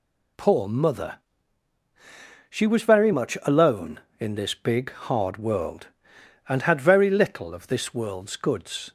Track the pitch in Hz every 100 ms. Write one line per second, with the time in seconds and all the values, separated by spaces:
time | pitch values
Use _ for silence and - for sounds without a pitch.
0 | _ _ _ - - 165 98 117 160 101
1 | 80 - _ _ _ _ _ _ _ _
2 | - - - - _ - 214 226 - 214
3 | 214 151 113 - - 143 165 101 82 -
4 | _ _ 110 104 98 - - 117 131 -
5 | - 123 95 92 110 101 80 80 - _
6 | _ - - _ - 131 165 160 139 196
7 | 196 196 185 - 85 90 - 123 - 123
8 | 110 92 101 - 151 107 - - -